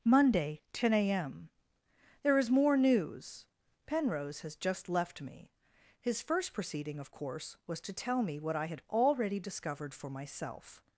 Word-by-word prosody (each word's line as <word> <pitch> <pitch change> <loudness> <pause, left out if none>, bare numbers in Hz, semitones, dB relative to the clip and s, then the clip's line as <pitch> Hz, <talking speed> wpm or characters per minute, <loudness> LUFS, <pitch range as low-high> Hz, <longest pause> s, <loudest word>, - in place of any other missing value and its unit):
Monday, 230 - +6
ten 235 -2 +3
A 205 -2 +4
M. 165 -4 -3 0.7
There 280 -1 +6
is 260 -3 +2
more 280 +3 +6
news. 265 -3 +2 0.4
Penrose 150 - -2
has 155 -1 -9
just 185 +2 -3
left 175 -1 -1
me. - - -14 0.5
His 240 -2 -2
first 355 +4 -1
proceeding, 150 -7 -5
of 140 -2 -11
course, 145 +2 -8
was 165 -1 -5
to 200 - -8
tell 250 +5 0
me 150 -8 -4
what 160 +1 -3
I 155 0 -1
had 160 -3 -6
already 230 -4 +3
discovered 150 -6 -6
for 140 - -10
myself. 135 +1 -9
185 Hz, 160 wpm, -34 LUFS, 150-250 Hz, 0.7 s, Monday